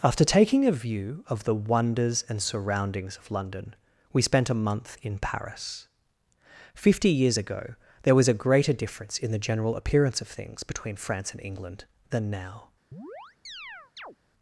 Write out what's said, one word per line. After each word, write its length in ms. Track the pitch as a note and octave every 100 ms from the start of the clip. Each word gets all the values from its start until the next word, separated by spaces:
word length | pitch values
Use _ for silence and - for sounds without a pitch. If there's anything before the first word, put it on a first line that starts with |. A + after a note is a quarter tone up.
After 220 | C#3 -
taking 400 | D3+ F#3+ G#3+ C4+
a 60 | C4+
view 520 | C3+ A#2 G#2+ G2 D#3 -
of 160 | A2
the 100 | A#2
wonders 680 | A2 G#2+ A#2 A#2 A#2 A#2+ A#2 -
and 140 | A2
surroundings 760 | - G#2+ G2 G2+ G2 G2 F#2+ -
of 120 | -
London 460 | G#2 F#2+ F#2+ G#2+ - _ _ _
we 120 | C3+
spent 260 | - C3+ B2
a 60 |
month 420 | A#2 G#2+ G#2 - -
in 160 | A#2+ G2
Paris. 680 | - - - - - - - _ _ _ _ _ _ - -
Fifty 360 | - G3+ G3 G3+
years 280 | C#3+ B2+ A2
ago 380 | G2+ G2 - - _ _
there 100 | C3
was 120 | C3 B2+
a 80 |
greater 380 | G#2+ B2+ C3+ C#3+
difference 460 | C3 G#2+ - G#2 -
in 120 | A2
the 80 | G#2+
general 380 | G#2 A2 A2 A2+
appearance 460 | - D3 C#3 -
of 60 | -
things 360 | - - -
between 320 | - - A2+ G2
France 360 | - G2 G2+
and 100 | -
England 420 | G2 F#2+ F#2 G2 - _ _
than 220 | A#2+ G#2
now. 400 | G2+ F#2 A2 - _ _ D#3+ C#4+ C#5+ B5+ C6+ C6+ C6+ C6+ G5 C#5 - - - _ _